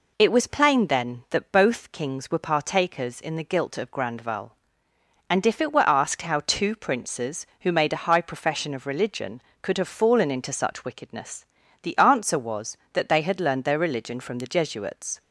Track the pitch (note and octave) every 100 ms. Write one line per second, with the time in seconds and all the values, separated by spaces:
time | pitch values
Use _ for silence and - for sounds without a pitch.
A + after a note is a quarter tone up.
0 | _ - G#3 A#3 - - D4 C4 F#3 C3
1 | B2 B2 _ E3 - G3 G#3 A#3 - -
2 | D3 C3+ - E3 - D3+ - G3 F3+ -
3 | B2 A#2+ - D#3+ D#3 F3+ C#3+ - A#2+ -
4 | B2 A#2 A2+ G#2+ G#2 _ _ _ _ _
5 | _ _ _ F3+ A3+ - D4 G3 - C#3
6 | D3 - E3+ D3+ - - G3+ A3 - B2+
7 | - - B2 E3 - _ F#3 E3+ D3+ D#3
8 | - E3+ - D#3 E3 D3+ D3 C3+ C#3 C#3
9 | G#3+ - G2 A#2 _ _ - F#3+ F3+ -
10 | A3+ A#3+ D#3 B2+ C3+ - A2+ - B2+ -
11 | - - - - _ _ _ _ E3+ -
12 | G3+ C4+ - D#3 A#2 G#2 A2 - _ F3+
13 | - D#3 D#3 F#3 D#3+ C3 C3 D3 E3+ A#2+
14 | - B2 - B2 B2+ F3 D#3 A2 G2 -
15 | - - _